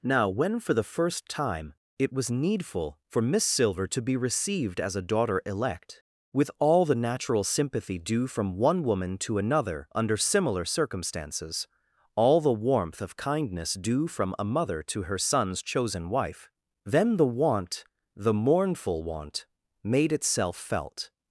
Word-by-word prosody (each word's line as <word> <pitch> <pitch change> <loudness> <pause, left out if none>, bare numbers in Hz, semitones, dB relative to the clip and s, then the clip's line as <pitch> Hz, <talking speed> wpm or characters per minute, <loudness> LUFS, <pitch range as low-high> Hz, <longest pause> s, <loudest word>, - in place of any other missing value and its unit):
Now, 130 -5 +3
when 200 - 0
for 225 - 0
the 115 -2 0
first 170 +1 -1
time 80 - -4 0.3
it 135 0 +1
was 130 -2 -2
needful 145 - -2
for 120 - 0
Miss 140 - +3
Silver 95 -1 +3
to 130 - -1
be 130 +2 0
received 130 - -1
as 95 +1 -2
a 95 -3 -5
daughter 110 -3 +1
elect, 100 -1 -5 0.3
with 145 +3 +2
all 165 +5 +6
the 145 -4 +3
natural 120 -3 0
sympathy 115 -6 -1
due 115 +9 -1
from 105 -7 -3
one 165 - +4
woman 95 - -1
to 110 +1 -2
another 130 +10 0
under 110 -1 +1
similar 105 - +3
circumstances, 85 -3 -3 0.5
all 130 +10 +6
the 125 -8 +2
warmth 115 -9 0
of - - -9
kindness 100 - -2
due 120 - 0
from 100 - -3
a - - -1
mother 115 - -1
to - - -4
her - - -4
son's 95 0 +2
chosen 100 -9 -2
wife - - -3 0.3
then 215 - +3
the 155 -4 +6
want, 120 - 0 0.3
the 110 +3 +1
mournful 150 - +2
want, 80 -3 -7 0.4
made 140 +9 +3
itself 90 - +1
felt. - - -5
115 Hz, 160 wpm, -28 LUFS, 95-145 Hz, 0.5 s, all